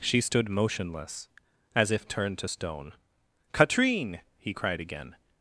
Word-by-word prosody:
She 125 - +4
stood 120 -2 +2
motionless, 95 -6 -3 0.5
as 110 0 +5
if 110 - 0
turned 100 -3 -3
to - - -4
stone. - - -7 0.6
"Katrine!" 175 - +4 0.2
he - - -6
cried 85 -2 -2
again. 75 -6 -10
105 Hz, 135 wpm, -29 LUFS, 85-120 Hz, 0.6 s, as